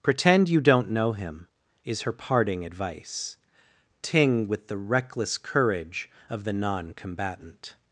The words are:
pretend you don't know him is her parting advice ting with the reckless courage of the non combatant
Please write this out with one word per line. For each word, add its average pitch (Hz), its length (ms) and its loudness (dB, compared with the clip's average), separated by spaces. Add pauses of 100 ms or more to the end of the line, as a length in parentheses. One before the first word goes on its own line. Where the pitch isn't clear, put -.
pretend 180 460 4
you 165 120 4
don't 127 280 6
know 113 240 0
him 87 340 -8 (380)
is 113 160 -6
her 120 100 -4
parting 101 540 0
advice 85 760 -10 (640)
ting 131 460 2
with 101 200 -4
the 104 100 -6
reckless 120 600 -2
courage 92 720 -2 (200)
of 107 140 -8
the 107 80 -2
non 98 420 -2
combatant 90 840 -10 (160)